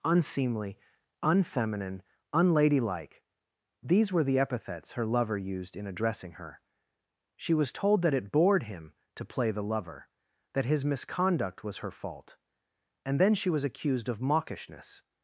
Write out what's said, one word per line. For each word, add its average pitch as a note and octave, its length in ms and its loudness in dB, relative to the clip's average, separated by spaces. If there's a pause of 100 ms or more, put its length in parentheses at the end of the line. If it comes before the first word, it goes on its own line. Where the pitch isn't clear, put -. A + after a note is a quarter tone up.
Unseemly, B2+ 760 0 (420)
unfeminine, A2 800 0 (320)
unladylike! D3 880 2 (640)
These F#3+ 280 4
were F3 120 2
the C3 160 2
epithets A2+ 540 -4
her A#2 120 0
lover A2 320 2
used F#2+ 400 -6
in G#2 80 -8
addressing F#2+ 480 -2
her. D#2 280 -14 (720)
She - 180 -2
was D3+ 180 0
told G3+ 300 2
that D#3+ 120 4
it G#2+ 180 -2
bored F3 320 4
him E2+ 300 -10 (220)
to A2+ 100 -6
play A#2 260 0
the G#2 100 -4
lover; G2+ 480 -6 (440)
that C3 120 0
his C#3 180 0
misconduct C#3+ 800 -2
was G#2 160 -6
her G2 120 -6
fault; D#2+ 460 -12 (680)
and C#3 140 0
then G3+ 160 6
she F#3 160 0
was D3+ 120 0
accused B2+ 460 -2
of A2 140 -4
mawkishness! B2+ 800 -4 (220)